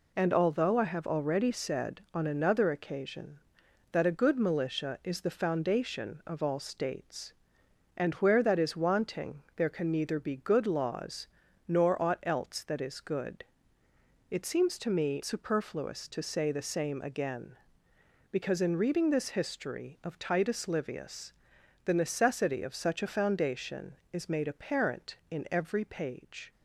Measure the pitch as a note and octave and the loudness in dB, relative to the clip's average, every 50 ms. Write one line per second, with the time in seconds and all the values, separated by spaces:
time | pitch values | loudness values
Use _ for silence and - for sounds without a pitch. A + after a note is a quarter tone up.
0 | _ _ _ G3+ F#3 F3+ - F3 F3 E3+ D3+ - D#3+ F3+ A3 A#3+ A3 E3 F3+ E3+ | _ _ _ 2 2 4 6 6 6 4 4 4 2 4 4 2 2 0 -2 -4
1 | D#3+ - D#3+ D#3 C#3+ D3 E3 G3 A#3+ B3 A#3+ - - - D#3 C3 B2 A2+ - - | -2 0 -2 0 2 2 2 4 4 2 0 -2 -4 -2 -2 0 -2 -4 -6 -10
2 | - _ - E3+ D#3 D3+ D3 D3 D3+ F3 G#3+ A#3+ G#3+ E3+ D3 - - - D3+ C#3 | -20 _ -4 -2 -2 0 0 2 4 4 4 4 4 2 2 -2 -6 -8 -6 -6
3 | C3 B2 - - - C#3 D3 D3 _ _ _ _ _ _ _ _ _ _ - E3+ | -6 -8 -10 -12 -12 -14 -16 -20 _ _ _ _ _ _ _ _ _ _ 2 4
4 | E3 F3 E3+ - B3 C#4+ D4 B3+ A3 F#3 D#3+ D3 C3 C3 - - D3 C#3 C3 - | 4 4 4 4 4 4 4 4 2 2 4 2 0 0 -2 -6 -6 -6 -6 -6
5 | - F3 F3 - - F3 - - F3+ E3+ E3 E3 D#3+ F3+ G3+ A#3+ B3 - - - | -6 -6 -6 -2 -4 -4 -2 0 0 0 0 2 2 2 2 2 0 -2 -6 -6
6 | A2 G#2 - D3 - - E3+ D3 D#3 D3 C3+ C#3+ - - - - - C3 - - | -6 -8 -10 -12 -10 -10 -4 -2 -2 -2 -2 -2 -6 -10 -6 -4 -4 -4 -4 -6
7 | - _ - - - - _ _ _ _ _ _ _ _ _ _ _ _ _ - | -12 _ -14 -14 -14 -14 _ _ _ _ _ _ _ _ _ _ _ _ _ 0
8 | F3 E3+ D3+ - G3 G3 G#3 A#3 A#3+ A3+ F#3+ E3+ D#3+ D#3 - E3 D#3+ F3 F#3+ G#3 | 0 0 2 4 4 6 6 6 6 4 4 4 2 0 0 0 2 2 2 2
9 | A3 - - - D3+ - D3 C#3+ - _ _ - E3+ D3+ - - F3 E3 D#3+ D#3 | 0 -2 -4 -8 -8 -8 -10 -14 -18 _ _ -2 -2 -2 0 -2 -2 0 0 0
10 | D#3 - E3 D3+ - D3 C#3 C3 _ - G3+ B3 G#3+ A3 E3+ D3 C3 A#2+ - - | 0 0 -2 -2 -2 -4 -6 -6 _ 2 2 4 4 2 0 0 0 0 -2 -6
11 | - - - - - _ _ _ _ _ _ _ _ - E3+ F3 E3+ F3 F3+ - | -8 -10 -10 -12 -14 _ _ _ _ _ _ _ _ 0 4 4 6 4 4 2
12 | E3+ E3+ F3 - - F3 D#3+ B2+ - _ - - - - D#3 C#3+ C3+ C3+ - - | 2 0 0 0 0 -2 -2 -2 -2 _ -10 -12 -6 -6 -4 -4 -4 -6 -6 -12
13 | _ - D#3 C#3 B2 - - - - _ _ _ _ _ _ _ _ _ _ _ | _ -4 -4 -4 -4 -6 -10 -12 -18 _ _ _ _ _ _ _ _ _ _ _
14 | _ _ _ _ _ _ F#3 F3+ - - - E4+ F4+ F4 - - - A#3+ G3 E3+ | _ _ _ _ _ _ -6 -6 -4 -2 2 2 2 2 2 -2 -2 0 2 2
15 | D3+ C#3+ C#3 C#3+ - - - - - - A3 G#3+ - - - D#3+ C3+ - - - | 2 2 0 -2 -4 -6 -6 -6 -2 0 0 0 0 -2 -6 -6 -6 -6 -8 -10
16 | - - - D#3+ D#3 - - E3+ D#3 D3+ C#3 C#3+ C#3 - - E3+ D3 D3 C#3+ C3+ | -14 -8 -8 -6 -6 -4 -2 0 0 0 0 -2 -4 -4 -4 -2 -2 -2 -4 -4
17 | - C#3+ C3 - C#3+ C3+ C3 A#2+ - - - - _ _ _ _ _ _ _ _ | -6 -6 -4 -4 -2 -2 -4 -6 -10 -14 -18 -20 _ _ _ _ _ _ _ _
18 | _ _ _ _ _ _ - F#3+ - G3 F#3+ E3+ F#3 F3 E3+ E3 G#3 C4 D4 E4+ | _ _ _ _ _ _ -4 -2 0 0 2 2 2 2 4 2 2 2 4 4
19 | E4 D#4 D4 C4 - - - G3+ D#3+ - - - - C#3+ A#2+ A#2+ B2 B2+ C#3+ _ | 4 4 4 2 0 0 -2 -2 -2 -2 -6 -8 -8 -8 -8 -8 -10 -12 -14 _
20 | - E3 - _ - - F3+ F3+ G3 A#3+ A3+ - - - E3 D#3 C#3 - B2+ C#2+ | -10 -10 -10 _ -2 0 2 2 4 2 0 -2 -4 -2 -2 -2 -2 -2 -8 -8
21 | C2+ - - - - - _ _ _ _ _ - - _ _ _ _ - F3 E3+ | -10 -10 -14 -14 -14 -16 _ _ _ _ _ -20 -20 _ _ _ _ 2 4 4
22 | E3 - - - A3+ B3+ A#3+ - G#3 D#3+ C3+ - - C#3 - - - E3+ E3 - | 4 2 2 4 4 4 4 2 0 0 0 -2 -4 -8 -8 -2 -2 -2 -2 0
23 | G#3 G3 - G#3+ G3+ G#3 G3+ F3 D#3+ C#3 B2+ - - - C#3 C3+ - - - _ | -6 -4 -2 0 0 0 2 2 0 0 0 -4 -8 -8 -8 -10 -10 -12 -16 _
24 | _ _ - F3 - - D#3+ D#3 D3+ D3 C#3+ _ - - C#4+ C#4 A#3+ D3+ B2 - | _ _ -8 -8 -4 -2 -2 -2 -2 -4 -6 _ -6 -2 0 2 2 2 0 -4
25 | _ - - _ _ _ E3 D3+ - - F3+ F3 E3+ - - G#3 G#3+ _ - - | _ -16 -18 _ _ _ -8 -8 -6 -2 -2 -2 -2 0 -2 -2 -2 _ -6 -6
26 | E3 C3 B2 - - _ - - - - _ _ | -6 -6 -6 -10 -16 _ -18 -18 -18 -18 _ _